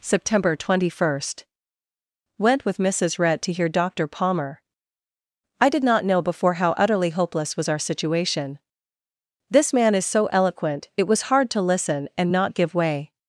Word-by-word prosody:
September 195 -3 +1
twenty 180 +1 -1
first. 145 -5 -2 0.9
Went 245 +7 +2
with 200 -2 -3
Missus 190 -2 0
Rhett 165 -3 +1
to 185 - -2
hear 170 -1 -1
Doctor 175 -1 -1
Palmer. 165 -5 -3 1.0
I - - +6
did 305 -1 -1
not 230 -4 +3
know 190 -2 +1
before 180 +1 0
how 170 -1 +1
utterly 200 -2 +1
hopeless 165 -3 -3
was 160 -1 -3
our 155 - 0
situation. 160 -2 -2 0.9
This 285 +2 +5
man 235 -5 +4
is 190 -2 +1
so 215 +3 +2
eloquent, 175 -6 -1
it 195 - +1
was 220 0 +2
hard 265 -2 +2
to 210 - 0
listen 180 -6 -1
and 180 0 0
not 185 +1 +1
give 175 -2 -1
way. 150 -4 -2
180 Hz, 165 wpm, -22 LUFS, 165-195 Hz, 1.0 s, I